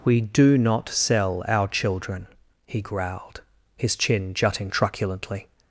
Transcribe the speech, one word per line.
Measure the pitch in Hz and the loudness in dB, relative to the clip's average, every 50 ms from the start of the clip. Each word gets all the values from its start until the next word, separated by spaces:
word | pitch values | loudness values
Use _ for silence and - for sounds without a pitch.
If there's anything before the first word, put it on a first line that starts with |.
| - | 4
'We | 127 120 120 | 4 2 2
do | 110 104 - 147 139 139 139 | 0 2 4 6 6 8 6
not | 131 117 113 110 - - - | 6 4 4 2 0 -2 -4
sell | - - - - 120 107 98 95 90 90 - | -4 -4 0 2 2 2 2 0 -2 -4 -2
our | - 110 104 98 | 0 0 0 0
children,' | 98 - - - 104 92 92 - - 98 92 92 - - _ _ _ _ _ _ | 0 -2 -2 -2 -2 -2 -2 -6 -8 -8 -10 -10 -16 -20 _ _ _ _ _ _
he | - - 113 | -6 -6 -6
growled, | 101 - 104 95 92 90 92 - - - - - _ _ _ _ _ _ _ | -6 -4 -4 -4 -4 -4 -6 -10 -12 -16 -18 -20 _ _ _ _ _ _ _
his | - - 113 - | -4 -2 -2 0
chin | - - - 120 101 95 95 92 | -2 0 0 0 0 0 -4 -2
jutting | - 117 104 - - 101 95 | 0 0 0 0 -2 -8 -6
truculently. | - - 107 101 - - 107 95 92 92 - - 101 95 - _ _ _ _ _ | 0 0 0 0 0 -4 -4 -4 -4 -6 -8 -10 -10 -10 -10 _ _ _ _ _